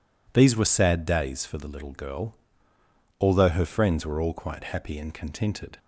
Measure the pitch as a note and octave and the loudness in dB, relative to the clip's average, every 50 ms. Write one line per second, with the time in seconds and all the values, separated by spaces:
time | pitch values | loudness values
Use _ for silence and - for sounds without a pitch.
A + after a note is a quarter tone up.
0 | _ _ _ _ _ - _ A#2+ C3+ C3+ A#2 A2 G#2+ - - - G2 F2 F2 E2+ | _ _ _ _ _ 0 _ 6 6 6 6 2 0 0 2 2 4 2 2 0
1 | E2 E2 E2+ E2 C#2+ C2+ C2+ - - - - D#2 C#2+ C#2+ C#2+ C#2+ C#2+ C#2+ C2+ C#2 | 0 -2 -2 0 -2 -4 -8 -10 -10 -10 -10 -10 -10 -10 -12 -12 -12 -14 -12 -12
2 | C#2+ C#2 C#2 D2 G2+ A2+ G#2+ _ _ _ _ _ _ _ _ _ _ _ _ _ | -12 -10 -8 -8 -8 -8 -10 _ _ _ _ _ _ _ _ _ _ _ _ _
3 | _ _ _ _ G2 G2 F#2 F#2+ F#2+ F2+ D#2+ F#2+ E2+ - - - G#2+ G2+ E2 D#2 | _ _ _ _ 2 4 6 6 6 6 4 2 -2 -2 0 2 2 2 2 0
4 | - D#2 D2+ D2+ E2 E2 E2 - - - D#2+ - - - - E2 - - D#2 D2 | -2 -4 -4 -2 -2 -2 -4 -6 -10 -10 -10 -10 -10 -8 -8 -8 -8 -8 -10 -8
5 | D2+ D#2 - - - D#2 - - A2+ G#2 G2 - - - - - _ | -8 -10 -10 -10 -12 -12 -6 -4 -4 -4 -4 -6 -10 -14 -16 -20 _